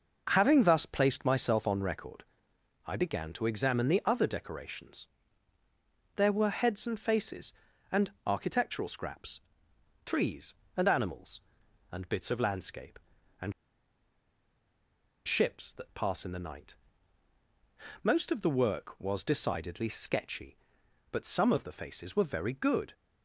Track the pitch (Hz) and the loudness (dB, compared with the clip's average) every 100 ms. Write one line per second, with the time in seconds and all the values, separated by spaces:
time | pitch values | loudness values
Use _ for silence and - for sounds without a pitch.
0 | _ _ - 190 208 302 175 160 - - | _ _ 0 4 6 8 8 4 2 2
1 | 139 - 139 131 - 110 107 98 95 - | 4 4 2 2 2 2 2 0 0 -4
2 | - - - _ _ _ _ _ - 95 | -8 -14 -20 _ _ _ _ _ -8 -4
3 | 175 87 80 - 113 107 135 120 123 180 | -2 -2 -4 -2 -4 0 0 2 2 2
4 | - 240 - - - 76 69 - 62 - | 2 0 0 -2 -6 -10 -10 -14 -14 -16
5 | - _ _ _ _ _ _ _ _ _ | -18 _ _ _ _ _ _ _ _ _
6 | _ - 208 202 214 - 240 202 240 220 | _ 2 2 4 0 2 0 0 -4 -4
7 | - 220 - - - _ _ _ _ 196 | 0 0 0 -8 -14 _ _ _ _ 0
8 | 202 - - 101 - 247 233 - 90 - | 0 -2 -2 0 0 0 0 -4 -6 -4
9 | 76 71 - - _ _ _ _ _ _ | -8 -8 -12 -14 _ _ _ _ _ _
10 | - 320 143 71 - - _ - 185 151 | -4 0 0 -2 -12 -16 _ -2 2 2
11 | 101 65 - - _ _ _ _ _ 90 | 0 -4 -14 -18 _ _ _ _ _ -10
12 | 90 98 - 120 110 98 - - 69 - | -4 -4 -2 0 0 0 -6 -10 -16 -20
13 | _ _ _ _ 123 - _ _ _ _ | _ _ _ _ -8 -8 _ _ _ _
14 | _ _ _ _ _ _ _ _ _ _ | _ _ _ _ _ _ _ _ _ _
15 | _ _ - - 185 - - - - - | _ _ -4 0 0 -2 -14 -12 -16 -4
16 | 104 90 90 90 87 71 - - _ _ | -2 -2 -6 -6 -8 -12 -18 -20 _ _
17 | _ _ _ _ _ _ _ _ - - | _ _ _ _ _ _ _ _ -18 -4
18 | 202 330 - 254 175 131 117 78 - - | 0 2 0 0 2 2 2 0 -8 -6
19 | 95 98 - - - 85 87 85 113 - | -2 -2 0 0 0 -2 -6 -4 -2 -2
20 | - - - - 69 _ _ _ _ _ | 0 -2 -2 -10 -12 _ _ _ _ _
21 | _ - - - 226 - - - 71 - | _ -6 -2 2 4 4 -2 -10 -8 -8
22 | 90 - 82 80 98 135 277 262 76 - | -4 -2 0 0 -2 0 0 0 -2 -12
23 | _ _ | _ _